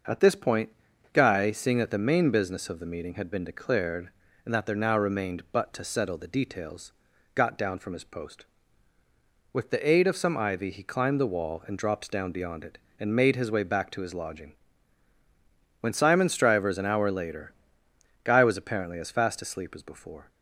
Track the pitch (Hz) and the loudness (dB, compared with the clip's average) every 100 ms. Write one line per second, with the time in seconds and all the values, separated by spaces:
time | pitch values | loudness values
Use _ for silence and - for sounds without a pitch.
0 | - 110 196 - - 110 110 _ _ _ | -6 6 6 6 0 0 -2 _ _ _
1 | _ - 127 98 104 107 131 120 110 104 | _ 4 6 6 2 0 0 0 0 -2
2 | 110 170 160 107 90 92 - 82 85 85 | 2 2 4 2 0 -6 -8 -10 -8 -8
3 | 85 87 92 101 87 - - 117 87 87 | -8 -8 -6 -6 -8 -8 -2 0 0 -6
4 | 92 _ _ _ - 113 110 104 110 110 | -10 _ _ _ -2 -2 0 0 2 2
5 | 101 98 95 87 - 120 - - 87 - | 2 0 -4 -8 -2 -2 -2 -8 -6 -2
6 | 95 82 85 135 131 - 80 85 - _ | -2 -4 -4 -4 -4 -6 -10 -12 -18 _
7 | _ _ _ - 120 - 98 92 - 87 | _ _ _ 2 2 4 -4 -4 -8 -10
8 | - 87 73 - - _ _ _ _ _ | -10 -12 -12 -16 -20 _ _ _ _ _
9 | _ _ _ _ _ 131 - 127 143 170 | _ _ _ _ _ -8 -4 -2 4 6
10 | 185 185 180 160 104 92 95 90 - - | 4 2 -2 0 0 -2 -4 -8 -8 -2
11 | 127 139 127 87 80 80 - 98 107 104 | 0 2 0 -2 -4 -6 -8 -4 -2 -2
12 | - 101 92 87 90 82 82 - _ _ | -4 -4 -4 -6 -6 -8 -12 -18 _ _
13 | 104 117 131 127 117 107 92 101 - - | -2 4 4 4 0 0 0 -2 -2 -8
14 | 90 87 80 78 78 _ _ _ _ _ | -8 -6 -8 -10 -16 _ _ _ _ _
15 | _ _ _ _ _ _ _ _ 113 - | _ _ _ _ _ _ _ _ -6 2
16 | 151 175 180 - 120 107 98 90 98 107 | 4 6 2 4 4 4 2 -2 -2 0
17 | 101 92 85 78 76 _ _ _ _ _ | 0 -2 -6 -8 -14 _ _ _ _ _
18 | _ _ - 123 120 95 - 107 87 87 | _ _ 4 6 6 2 -4 -6 -4 -8
19 | 80 - 113 - - - 90 - - - | -4 0 0 -2 -10 -8 -10 -12 -16 -18
20 | - 78 - _ | -16 -18 -20 _